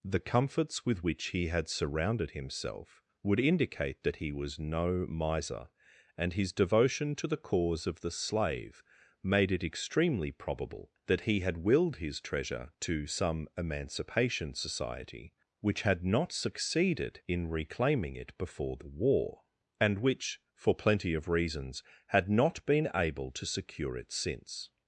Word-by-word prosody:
The 95 +1 0
comforts 150 +6 +1
with 110 -8 0
which 85 -3 -1
he 90 -3 -1
had 80 -1 0
surrounded 80 +11 0
himself 70 -2 -8 0.2
would 100 +1 +2
indicate 155 +8 +2
that - - 0
he 80 -2 -4
was 70 +1 -6
no 85 +4 0
miser, 80 -1 -3 0.5
and 85 +1 0
his 95 -2 0
devotion 125 - +4
to 165 - -2
the 155 -2 -2
cause 85 -2 +1
of 90 -3 -3
the 85 - -4
slave - - -1 0.4
made 100 0 +4
it 90 - 0
extremely 115 - +1
probable - - -7 0.2
that - - +3
he 105 -3 +2
had 85 -2 -2
willed 165 -4 +5
his 75 -5 -5
treasure - - -4
to 75 -3 -2
some 80 -2 -1
emancipation 85 - -1
society, 65 +1 -5 0.3
which 105 -1 +1
had 95 -4 +2
not 115 - +3
succeeded 170 +1 0
in 85 -2 -1
reclaiming 80 -3 0
it 60 -1 -12
before 65 -1 -5
the 75 - -16
war, 70 0 +1 0.4
and 105 -2 +5
which, 130 +1 +1
for - - +3
plenty 100 -5 +2
of 80 -1 -2
reasons, 80 -6 -1 0.2
had 100 0 +4
not 125 +11 +4
been 150 +2 +4
able 70 -6 0
to - - -6
secure 65 -2 -4
it - - -11
since. - - -4
85 Hz, 150 wpm, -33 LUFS, 80-110 Hz, 0.5 s, willed